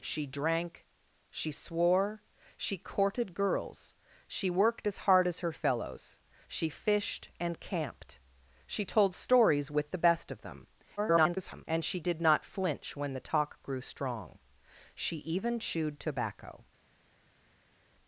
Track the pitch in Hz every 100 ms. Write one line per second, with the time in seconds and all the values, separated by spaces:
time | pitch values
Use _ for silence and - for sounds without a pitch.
0 | - - 143 139 151 165 170 - _ _
1 | _ _ _ - 156 143 - 165 175 180
2 | 202 214 _ _ - - - 185 - -
3 | 196 247 202 170 196 143 82 - - -
4 | _ - _ - 185 175 220 233 208 -
5 | - 185 180 165 170 151 147 123 73 64
6 | - - _ _ - - 160 - - 208
7 | - - - _ 175 170 - 180 143 -
8 | - - _ _ _ _ - - 196 226
9 | 196 180 - 254 208 147 143 147 147 165
10 | 170 165 - 117 95 69 - _ _ -
11 | 214 165 156 175 - 147 - 165 160 180
12 | 165 165 165 156 - - 185 135 - 143
13 | 143 131 - 156 147 - - 131 - -
14 | 135 117 90 - _ _ _ - - -
15 | - 165 - 180 226 233 - 165 156 147
16 | 160 135 110 - - - - _ _ _
17 | _ _ _ _ _ _ _ _ _ _